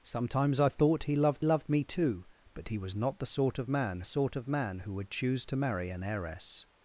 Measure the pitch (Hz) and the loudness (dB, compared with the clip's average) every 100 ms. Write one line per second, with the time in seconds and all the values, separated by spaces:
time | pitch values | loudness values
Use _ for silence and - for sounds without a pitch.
0 | - 120 120 127 143 135 143 - 151 160 | -4 -2 0 2 2 4 4 6 4 4
1 | - 143 151 139 156 156 - 147 139 - | 0 4 4 4 2 2 2 0 2 0
2 | 156 92 - - - - - 107 95 98 | 0 0 -8 -20 -16 -12 -4 -4 -2 -2
3 | 127 - 127 - 135 127 120 143 117 90 | -2 -2 -4 0 0 0 -2 0 0 -4
4 | 90 147 139 139 123 143 113 92 98 98 | -4 0 0 -2 -4 -4 -2 -4 -6 -6
5 | 98 - 127 131 - 135 139 95 90 90 | -4 -2 0 0 -2 -2 0 0 -2 -4
6 | 95 107 85 85 - - - _ | -4 -4 -4 -6 -4 -4 -6 _